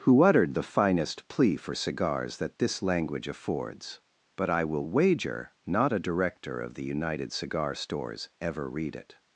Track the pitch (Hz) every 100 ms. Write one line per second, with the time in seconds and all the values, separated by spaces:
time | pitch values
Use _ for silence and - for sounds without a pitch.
0 | - 127 185 156 80 65 71 - 101 90
1 | 76 - _ - 120 73 - 71 - 69
2 | 87 69 62 - 78 - 120 - 95 87
3 | 80 67 69 69 - 76 58 50 - -
4 | _ _ _ - 92 85 80 76 76 110
5 | 190 165 - 57 60 _ - 98 139 104
6 | 82 85 90 - 73 64 60 67 67 71
7 | 82 78 67 - 76 82 73 67 - 73
8 | 62 55 - _ 85 76 67 71 76 -
9 | - - _